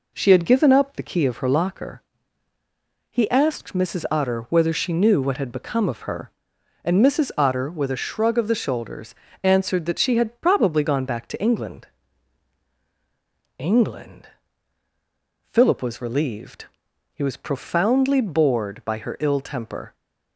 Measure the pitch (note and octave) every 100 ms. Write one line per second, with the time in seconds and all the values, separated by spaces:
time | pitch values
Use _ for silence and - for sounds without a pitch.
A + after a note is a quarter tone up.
0 | _ - - F#3 E3+ C4 C#4+ C4+ C#4 -
1 | - F3+ C3+ A#2 B2+ C#3+ F#3 - - -
2 | _ _ _ _ _ _ _ _ _ _
3 | _ - A#3+ C4 D4+ - - F3+ F#3 E3+
4 | - D#3 B2+ A#2 A2+ E3 E3 D#3+ - E3
5 | G#3+ F3 C3 C3 C3 A#2+ - A#3 G3 A2+
6 | - F2 - _ _ _ _ _ - F3+
7 | C4 D4+ C#4 - C#3 B2+ C3+ F3 C3+ B2+
8 | - - A3+ A#3 G#3 A3 - B2 A#2 A#2
9 | A2+ - _ - F#3+ F#3+ F#3 F#3 E3 E3+
10 | - A#3 A3+ _ F4 G4 G3+ D3+ D3 C#3
11 | C3 A#2 - - A3+ G3+ G#2+ C#2+ - _
12 | _ _ _ _ _ _ _ _ _ _
13 | _ _ _ _ _ - D3 A#3 E3 G2
14 | F2+ F2 - _ _ _ _ _ _ _
15 | _ _ _ _ _ - B3 C3 B2 -
16 | A#2+ B2+ D3 G#2+ G#2+ - - _ _ _
17 | _ - C#3+ - - C#3 - E3+ G3+ C4
18 | C4 C#4 G#3+ D#3 D3+ A#2+ G2+ A2 - A2
19 | A#2+ - D3 C#3+ C3+ C3+ A2+ - - _
20 | _ _ _